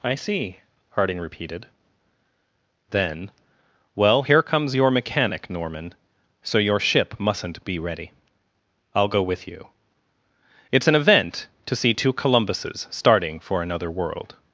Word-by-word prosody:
"I 125 +1 0
see," 140 - -5 0.3
Harding 95 -3 -1
repeated. 85 -2 -11 1.2
Then 95 0 -3 0.6
"Well, 105 +7 +4
here 145 +4 +5
comes 150 -4 -1
your 130 0 +4
mechanic, 125 -2 -1
Norman, 85 -1 -9 0.5
so - - -1
your 105 -1 +3
ship 105 - +2
mustn't 100 -5 -4
be 95 -4 -4
ready. 85 0 -8 0.8
I'll 100 0 +3
go 100 -1 +1
with 90 -1 -5
you. - - -15 1.0
It's 130 +4 +3
an 155 - +7
event 120 - +4 0.2
to - - -3
see 120 -2 +3
two 130 +5 0
Columbuses 125 -6 0
starting 80 0 +3
for 90 +1 -3
another 85 0 -5
world." 90 +2 -7
100 Hz, 130 wpm, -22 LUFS, 85-130 Hz, 1.2 s, an